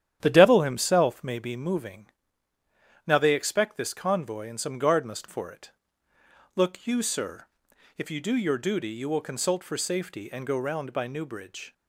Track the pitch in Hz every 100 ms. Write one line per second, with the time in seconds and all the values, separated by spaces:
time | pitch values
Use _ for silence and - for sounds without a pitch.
0 | _ _ 151 151 202 233 143 123 - 180
1 | 143 - 135 120 117 120 151 185 113 95
2 | 107 _ _ _ _ _ _ _ _ _
3 | - 147 151 143 - - 208 - 120 -
4 | 185 196 123 107 110 117 151 131 143 165
5 | 123 107 - - 90 - - _ _ _
6 | _ _ _ _ _ - 180 - - 240
7 | 220 - 98 90 - _ _ _ _ -
8 | - 151 160 254 180 131 156 202 110 113
9 | 139 156 151 131 - 180 - 151 - 180
10 | 180 107 101 127 131 131 135 156 131 131
11 | 120 147 151 107 95 - - _